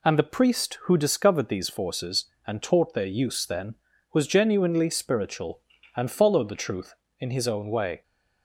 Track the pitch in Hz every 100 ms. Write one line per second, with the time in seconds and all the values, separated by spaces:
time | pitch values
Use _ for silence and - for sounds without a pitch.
0 | 160 151 151 - 254 233 - - - 175
1 | 143 - 202 170 113 101 87 - 90 -
2 | 87 92 - _ - 104 - 175 165 -
3 | 95 101 123 - - 87 101 - _ _
4 | _ 160 135 196 220 202 180 165 165 -
5 | - 120 95 - 82 82 _ _ _ -
6 | 123 - 214 180 104 101 - 92 - _
7 | _ _ 127 131 117 104 104 113 95 80
8 | _ _ _ _